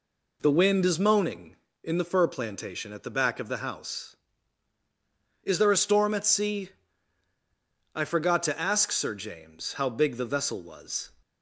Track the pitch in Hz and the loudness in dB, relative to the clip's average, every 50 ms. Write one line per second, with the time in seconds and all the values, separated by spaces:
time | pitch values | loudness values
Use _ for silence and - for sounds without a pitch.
0 | _ _ _ _ _ _ _ _ - 151 143 160 185 196 196 190 180 185 165 151 | _ _ _ _ _ _ _ _ 2 4 6 6 4 4 4 4 2 2 2 2
1 | 196 214 214 208 185 135 - 90 87 80 - _ _ _ _ _ - 165 160 175 | 4 4 4 4 2 0 -4 -8 -14 -20 -20 _ _ _ _ _ -6 -2 -2 -2
2 | 170 - - 185 175 151 - - 120 110 101 95 113 101 90 - - 104 104 101 | -2 0 2 2 2 2 2 -4 -6 -6 -6 -8 -8 -8 -8 -8 -8 -8 -10 -10
3 | - 120 107 135 131 123 117 - 120 104 - 110 127 131 98 - - - - - | -10 -4 0 2 2 2 0 -2 -6 -6 -4 -4 -4 -6 -6 -8 -10 -12 -10 -12
4 | - - - _ _ _ _ _ _ _ _ _ _ _ _ _ _ _ _ _ | -12 -14 -20 _ _ _ _ _ _ _ _ _ _ _ _ _ _ _ _ _
5 | _ _ _ _ _ _ _ _ _ - 185 160 214 208 202 - - - 208 208 | _ _ _ _ _ _ _ _ _ -2 2 4 4 4 6 4 4 4 4 4
6 | 208 208 208 202 - - - - 208 208 208 202 190 - _ _ _ _ _ _ | 4 2 0 0 2 2 2 2 2 0 0 -4 -6 -10 _ _ _ _ _ _
7 | _ _ _ _ _ _ _ _ _ _ _ _ _ _ _ _ _ _ _ 156 | _ _ _ _ _ _ _ _ _ _ _ _ _ _ _ _ _ _ _ -6
8 | 151 - - 165 151 175 175 170 170 156 139 - 165 185 208 202 - - - - | -4 0 0 0 2 2 0 2 0 -2 -4 -4 -2 -2 0 0 0 0 -2 -4
9 | - 123 107 98 101 107 87 82 80 80 80 80 - - - - 139 131 117 117 | -4 -4 -6 -6 -10 -12 -12 -14 -16 -20 -16 -12 -10 -10 -4 -2 -2 -2 2 0
10 | 151 143 127 117 127 110 135 143 - - 117 98 85 85 78 73 78 - - - | 0 0 0 -4 -4 -4 -2 -4 -2 -4 -6 -8 -10 -12 -16 -18 -14 -10 -10 -10
11 | - - - _ _ _ _ _ | -10 -12 -20 _ _ _ _ _